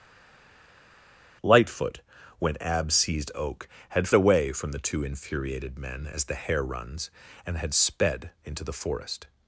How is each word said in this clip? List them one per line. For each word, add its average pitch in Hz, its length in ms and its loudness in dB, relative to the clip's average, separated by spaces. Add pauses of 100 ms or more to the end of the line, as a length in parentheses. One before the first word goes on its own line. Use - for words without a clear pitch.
(1400)
Lightfoot, 107 600 4 (360)
when 78 200 0
Ab 82 340 -2
seized 78 420 0
Oak, 71 340 -6 (220)
had 92 240 0
away 95 380 6
from 73 200 -6
the 69 80 -6
two 73 240 -4
infuriated 67 760 -6
men, 67 280 -8
as - 180 -6
the 71 120 -6
hare 71 280 -2
runs, 65 460 -8 (340)
and 87 120 -4
had 78 180 -4
sped - 560 0 (140)
into - 200 -8
the - 80 -6
forest. - 560 -6 (200)